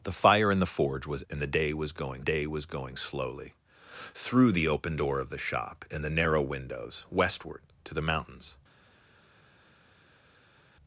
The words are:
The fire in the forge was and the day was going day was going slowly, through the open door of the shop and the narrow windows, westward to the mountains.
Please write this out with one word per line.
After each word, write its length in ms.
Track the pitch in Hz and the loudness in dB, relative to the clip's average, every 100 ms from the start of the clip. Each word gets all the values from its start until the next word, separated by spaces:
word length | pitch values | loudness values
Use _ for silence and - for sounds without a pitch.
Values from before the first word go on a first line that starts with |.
The 80 | - | -8
fire 400 | 90 101 104 107 | 4 6 8 4
in 80 | 95 | 4
the 60 | |
forge 400 | 85 - 71 69 | 2 0 0 -2
was 180 | 76 71 71 | -6 -8 -6
and 120 | 73 | -6
the 60 | 73 | -2
day 260 | 76 78 | 0 0
was 200 | 76 76 | -2 -4
going 320 | - 67 65 | -6 -8 -4
day 260 | 69 78 76 | -2 -2 -2
was 200 | 76 73 | -6 -6
going 320 | 76 65 65 | -8 -8 -8
slowly, 560 | - 69 64 67 65 _ _ _ - - - | -6 -4 -6 -6 -14 _ _ _ -20 -16 -16
through 380 | - - 123 123 | -10 2 6 8
the 160 | 87 78 | 6 2
open 300 | 73 82 76 | 2 0 0
door 240 | 69 69 | 0 0
of 100 | 65 | -4
the 80 | 69 | -6
shop 460 | - 64 53 - - | -4 -4 -4 -12 -10
and 160 | 80 | -6
the 60 | 76 | -2
narrow 320 | 78 82 78 | 0 4 4
windows, 640 | 69 69 65 64 57 - - | 2 -4 -6 -10 -10 -12 -4
westward 500 | 92 90 - 78 76 _ _ | 0 2 0 -8 -14 _ _
to 100 | - | -6
the 80 | 78 | -2
mountains. 560 | 80 80 67 65 - - - _ _ _ _ - _ - _ _ _ _ _ _ _ _ _ _ _ _ _ - | 0 0 -2 -16 -18 -20 -20 _ _ _ _ -20 _ -20 _ _ _ _ _ _ _ _ _ _ _ _ _ -20